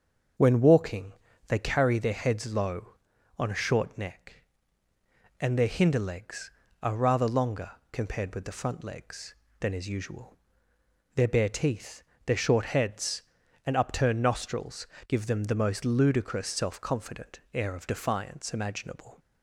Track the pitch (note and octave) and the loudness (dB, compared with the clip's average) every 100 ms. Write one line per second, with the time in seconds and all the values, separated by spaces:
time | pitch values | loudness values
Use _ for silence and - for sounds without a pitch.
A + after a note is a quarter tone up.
0 | _ _ _ - C3+ B2 C3+ E3 - G2+ | _ _ _ 4 4 8 8 8 6 -10
1 | G2 - _ _ _ A2 - - C3 A#2 | -10 -18 _ _ _ -2 0 2 4 2
2 | A2+ G2+ C3 A2 A#2 G#2+ G2 F2 - _ | 0 0 -2 -2 -2 -2 -2 -4 -10 _
3 | _ _ _ - A2 G2 - A#2+ - - | _ _ _ -6 -4 -2 0 0 0 -8
4 | F#2+ - - - _ _ _ _ _ _ | -10 -10 -20 -20 _ _ _ _ _ _
5 | _ _ _ _ C3 B2 A#2 - F3+ C#3 | _ _ _ _ -2 2 0 4 4 4
6 | G2 F2+ - - - _ _ _ A#2 A2 | -2 -8 -12 -14 -14 _ _ _ -4 2
7 | B2+ B2+ A#2+ B2+ B2+ G2 F2+ - _ - | 2 4 2 2 0 -4 -10 -16 _ -6
8 | G#2+ - F#2+ G2 - - B2+ - A2 - | -4 -4 -6 -6 -10 -6 -6 -6 -10 -12
9 | _ - - - _ _ G#2 F#2 F#2+ G2 | _ -18 -18 -20 _ _ -4 -4 -4 -6
10 | - - A#2+ _ _ _ _ _ _ _ | -6 -14 -16 _ _ _ _ _ _ _
11 | _ - A#2+ A#2+ G#2 - D3+ A2 - - | _ 0 4 4 2 2 0 0 -8 -18
12 | _ _ - A2+ - A#2 - C#3+ G#2+ - | _ _ -2 0 4 2 4 0 0 -2
13 | - - _ _ _ _ - C3 - - | -6 -6 _ _ _ _ -2 0 0 2
14 | C3 A2+ B2 A#2+ - A#2 A#2+ - - - | 2 4 2 0 -6 -8 -8 -14 -16 -18
15 | - A#2+ A2 G#2+ G#2+ A2 G#2 G2 B2 A#2+ | -4 -2 0 -2 0 2 0 0 0 4
16 | C#3 B2+ - G2+ - - G2 - - C3+ | 4 4 -2 -6 -6 -4 -4 -4 -4 -4
17 | - - - - _ C3 G2+ F#2 - A2 | -4 -14 -14 -20 _ -4 -4 -6 -6 -4
18 | - G#2 G#2 D3 - A2 G#2 G2+ - - | -2 -4 -6 -12 -8 -4 -4 -6 -12 -14
19 | - - _ _ | -16 -20 _ _